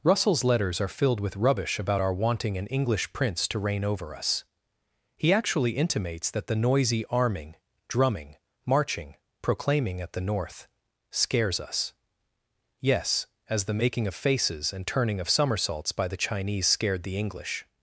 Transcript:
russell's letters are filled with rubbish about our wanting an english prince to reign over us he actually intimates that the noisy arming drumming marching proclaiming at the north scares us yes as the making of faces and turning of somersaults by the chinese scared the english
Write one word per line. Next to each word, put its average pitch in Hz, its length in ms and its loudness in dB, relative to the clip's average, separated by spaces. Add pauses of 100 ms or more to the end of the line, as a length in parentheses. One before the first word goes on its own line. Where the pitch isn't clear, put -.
russell's 170 400 4
letters 110 380 2
are 98 60 2
filled 127 320 2
with 98 180 -2
rubbish 107 400 2
about 98 240 2
our 95 160 2
wanting 110 420 0
an 95 120 -4
english 123 440 0
prince 110 360 -2
to - 100 -4
reign 101 240 0
over 92 320 -2
us - 300 -4 (720)
he 156 160 2
actually 156 400 2
intimates 90 580 -2
that - 160 -4
the 113 80 0
noisy 117 520 2
arming 98 500 -2 (320)
drumming 101 480 0 (280)
marching 120 520 0 (260)
proclaiming 117 580 0
at 87 120 -8
the 92 80 -4
north 92 480 -4 (420)
scares 110 480 0
us - 360 -6 (880)
yes 127 460 0 (240)
as 107 140 0
the 107 100 -2
making 117 320 2
of 95 80 -2
faces 101 580 0
and 95 140 -6
turning 110 320 0
of 90 120 -4
somersaults 104 600 0
by 95 160 -2
the 90 100 -4
chinese 98 520 0
scared 95 340 0
the 95 160 -4
english - 460 -6 (180)